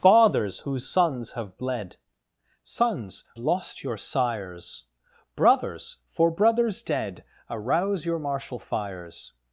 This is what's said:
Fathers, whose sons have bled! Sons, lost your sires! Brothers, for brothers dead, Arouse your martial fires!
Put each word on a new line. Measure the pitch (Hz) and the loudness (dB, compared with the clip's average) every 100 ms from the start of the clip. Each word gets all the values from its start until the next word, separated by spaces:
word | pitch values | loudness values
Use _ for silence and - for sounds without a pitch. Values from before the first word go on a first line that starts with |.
Fathers, | 185 226 220 135 104 - | 8 8 6 4 -2 -4
whose | 143 135 - | -4 -4 0
sons | 185 175 131 117 | 2 2 0 -6
have | 120 104 _ | -6 -8 _
bled! | 127 123 92 - _ _ _ _ _ _ | -4 -4 -6 -12 _ _ _ _ _ _
Sons, | - - 240 170 98 - - - | -12 0 0 0 -6 -8 -12 -4
lost | 127 185 - - | 0 0 -4 -8
your | 135 110 | -6 -6
sires! | - 143 123 113 92 87 - - _ _ _ _ _ | -2 0 0 -2 -6 -8 -12 -14 _ _ _ _ _
Brothers, | - 190 269 101 82 - - _ | 2 4 4 0 -6 -12 -16 _
for | - 165 | 0 2
brothers | 160 214 220 233 - | 4 2 4 0 -2
dead, | - 139 107 92 _ _ _ | -2 -2 -2 -8 _ _ _
Arouse | 113 107 156 196 196 | -6 0 0 0 -2
your | 160 165 | -2 -2
martial | 147 139 - 123 | -2 -4 -4 -10
fires! | - 113 101 92 85 - - _ _ | -4 -2 -2 -6 -8 -10 -14 _ _